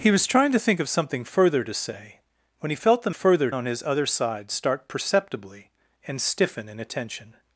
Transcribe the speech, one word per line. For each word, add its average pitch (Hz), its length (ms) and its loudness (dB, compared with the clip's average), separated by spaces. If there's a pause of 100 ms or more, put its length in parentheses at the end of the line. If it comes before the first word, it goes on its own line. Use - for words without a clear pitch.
He 220 80 6
was 196 160 4
trying 277 280 4
to 247 60 2
think 196 200 0
of 147 100 -4
something 139 340 -2
further 151 400 2
to 104 120 -8
say 104 460 -12 (380)
when 151 120 -6
he 151 40 -4
felt 233 280 4
the 196 80 -2
further 160 440 4
on 127 100 -4
his 120 180 -4
other 143 240 0
side 110 440 -4
start - 360 -2
perceptibly 101 840 -4 (360)
and 135 140 -8
stiffen - 480 -4
in 107 120 -14
attention. 113 560 -10 (200)